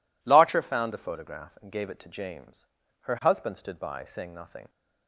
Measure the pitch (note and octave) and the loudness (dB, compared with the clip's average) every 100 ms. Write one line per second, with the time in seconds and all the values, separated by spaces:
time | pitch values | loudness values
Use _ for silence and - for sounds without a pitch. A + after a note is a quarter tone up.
0 | _ _ A#2+ D3 E3 E3+ - B2 A#2 G#2 | _ _ 8 8 8 4 0 -2 -2 -4
1 | - D#2+ D#2 D2+ D2 - G2+ G#2 G2 F2 | -8 -8 -10 -14 -14 -18 -8 -6 -6 -10
2 | F2 F#2 F#2+ D#2+ B1 - - _ _ _ | -14 -10 -8 -10 -16 -20 -20 _ _ _
3 | - A#2 D#3+ F#3+ A2 F#2+ - E2+ E2+ C2+ | -6 2 2 2 -2 -8 -10 -8 -8 -8
4 | - - F2 E2+ E2+ - - _ _ _ | -10 -10 -10 -12 -16 -16 -20 _ _ _